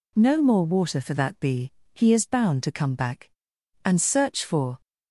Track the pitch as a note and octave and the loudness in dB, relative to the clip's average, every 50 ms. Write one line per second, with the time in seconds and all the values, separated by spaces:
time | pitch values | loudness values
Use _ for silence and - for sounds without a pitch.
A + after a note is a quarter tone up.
0 | _ _ _ G#3+ A3 B3+ D4 D#4+ D4 C4 A3+ F#3+ E3+ D#3+ F3+ F#3+ F#3 D#3+ - C#3 | _ _ _ 2 4 4 4 2 2 4 4 2 2 0 0 -2 -2 -2 -4 -6
1 | C3 - D3 C3+ C#3 C3 - _ - C3+ C3 B2 B2+ C3 _ - - _ _ - | -6 -4 -2 -2 -2 -2 -4 _ -4 -4 -2 -4 -6 -10 _ -20 -20 _ _ 2
2 | A#3 A3+ A3+ A3+ - _ - B3 A#3 F#3 C3+ C3 - D3+ - - D3+ C3+ C3 B2+ | 2 4 4 2 0 _ -2 0 0 0 0 0 -2 -4 -4 -2 -4 -4 -2 -4
3 | C3 A#2+ B2 _ - _ _ _ _ _ _ _ _ _ _ _ _ G3 F3+ E3+ | -4 -6 -6 _ -16 _ _ _ _ _ _ _ _ _ _ _ _ 0 0 0
4 | - - - C#4 C#4 C4+ - - - - F3 D3+ C3+ B2 B2 - _ _ _ _ | 0 0 0 0 0 0 -4 -8 -6 -4 -2 -2 -2 -4 -8 -12 _ _ _ _
5 | _ _ | _ _